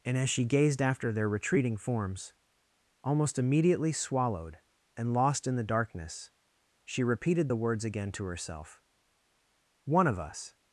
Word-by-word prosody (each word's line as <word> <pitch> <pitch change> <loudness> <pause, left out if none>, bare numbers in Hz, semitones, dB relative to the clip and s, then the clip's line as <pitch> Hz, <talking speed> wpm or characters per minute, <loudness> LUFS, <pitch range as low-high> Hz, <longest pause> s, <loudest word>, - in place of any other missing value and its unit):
And 125 +1 -1
as 130 0 +1
she 125 - +2
gazed 140 +2 +3
after 130 -3 +1
their 105 -1 0
retreating 110 +3 +1
forms, 100 -4 -5 0.7
almost 150 0 +1
immediately 155 +5 +3
swallowed 120 - -2 0.4
and 120 0 -2
lost 130 +2 +2
in 130 -1 -1
the 120 - -1
darkness, 110 -7 -4 0.5
she 130 - -3
repeated 150 +7 +1
the 125 -2 0
words 115 -1 -1
again 105 -3 -5
to 105 - -7
herself, 85 -4 -9 1.0
"One 180 +5 +4
of 120 -10 +1
us! 80 -4 -10
120 Hz, 145 wpm, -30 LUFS, 105-135 Hz, 1.0 s, One